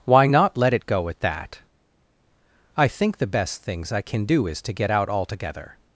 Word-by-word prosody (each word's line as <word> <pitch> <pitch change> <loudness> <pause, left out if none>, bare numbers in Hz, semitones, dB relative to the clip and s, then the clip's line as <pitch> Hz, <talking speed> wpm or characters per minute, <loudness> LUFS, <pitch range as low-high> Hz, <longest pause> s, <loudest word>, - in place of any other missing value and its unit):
"Why 130 +2 +8
not 150 +4 +5
let 125 +1 +4
it 120 - 0
go 90 -5 -1
at 85 - -10
that?" - - -4 1.1
"I - - +5
think 210 0 -1
the - - -2
best 95 - -3
things 85 -1 -8
I 105 - -1
can 105 0 -4
do 155 - +2
is 75 -2 -7
to 115 - -6
get 100 +1 -2
out 105 -2 +1
altogether." 100 -3 -6
105 Hz, 200 wpm, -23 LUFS, 95-130 Hz, 1.1 s, Why